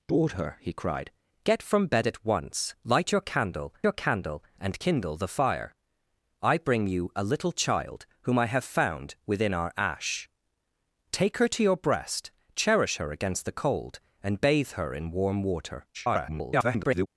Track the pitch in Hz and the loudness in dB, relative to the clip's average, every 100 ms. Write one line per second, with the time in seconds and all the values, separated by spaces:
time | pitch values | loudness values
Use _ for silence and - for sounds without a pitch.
0 | - 156 160 92 76 - - - 90 69 | 2 2 2 0 -4 -4 -8 -4 -2 -2
1 | 71 _ _ _ - - - 208 180 117 | -6 _ _ _ 0 0 2 2 4 4
2 | 117 - 107 98 71 - - - 113 127 | 2 0 0 0 0 -6 -8 -8 2 2
3 | 180 202 - 147 104 78 73 _ 208 - | 4 0 0 -2 0 -4 -8 _ -2 0
4 | - 107 80 73 _ _ 95 - 180 151 | 0 0 -2 -8 _ _ -6 -2 0 0
5 | 87 78 92 - 131 78 57 _ _ _ | 0 -4 -4 0 0 0 -6 _ _ _
6 | _ _ _ _ 113 160 139 120 101 90 | _ _ _ _ 2 2 2 2 2 0
7 | 87 - 101 147 175 - - 98 65 60 | -2 -2 -2 -2 -2 -2 0 0 -2 -12
8 | - _ - 123 117 127 - - 127 73 | -18 _ 0 2 2 0 0 0 0 -2
9 | 71 - - 101 107 87 85 - 98 73 | -10 -14 -4 0 2 0 -2 -2 -4 -2
10 | - - - _ _ _ _ _ _ _ | -6 -8 -10 _ _ _ _ _ _ _
11 | _ - 196 - 233 - 208 185 147 98 | _ -2 -2 2 0 4 2 4 2 0
12 | - - - _ _ - - 214 101 - | -2 -8 -8 _ _ -2 2 4 2 -2
13 | 78 76 98 92 - - 151 98 60 - | -4 -2 -2 -2 -6 -2 0 0 -4 -16
14 | _ _ 101 101 143 151 131 - 76 67 | _ _ -4 2 4 4 0 -4 -4 -4
15 | 82 87 98 101 95 85 - 69 - - | -4 0 0 2 0 -2 -6 -12 -14 -6
16 | 120 110 73 78 62 - 120 117 139 90 | -2 -2 -2 -6 0 0 2 0 0 0
17 | 95 | 0